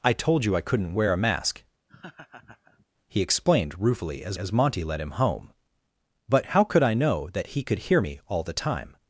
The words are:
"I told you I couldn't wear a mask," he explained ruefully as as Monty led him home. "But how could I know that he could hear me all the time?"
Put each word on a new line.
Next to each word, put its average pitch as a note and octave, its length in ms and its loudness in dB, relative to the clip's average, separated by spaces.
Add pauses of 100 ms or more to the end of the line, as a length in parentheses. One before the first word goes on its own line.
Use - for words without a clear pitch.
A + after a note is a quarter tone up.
"I B2 100 4
told D#3 320 0
you G2 100 2
I F2 60 2
couldn't F#2 320 -2
wear G2+ 200 2
a F2+ 40 0
mask," G2+ 460 -2 (1500)
he G#2 120 -2
explained F2 600 2
ruefully F2 440 -2
as G2 140 -8
as F#2 140 -6
Monty A#2+ 320 2
led D#2 180 -4
him D2+ 100 -6
home. A#2 420 -2 (760)
"But C3+ 180 2
how G3 160 4
could E3+ 200 4
I A#2 100 4
know A2 400 0
that G2 140 -4
he C#3 160 -6
could - 160 -2
hear F3 220 2
me D2 280 -2
all E2+ 160 -2
the E2 100 -6
time?" D2 440 -6 (120)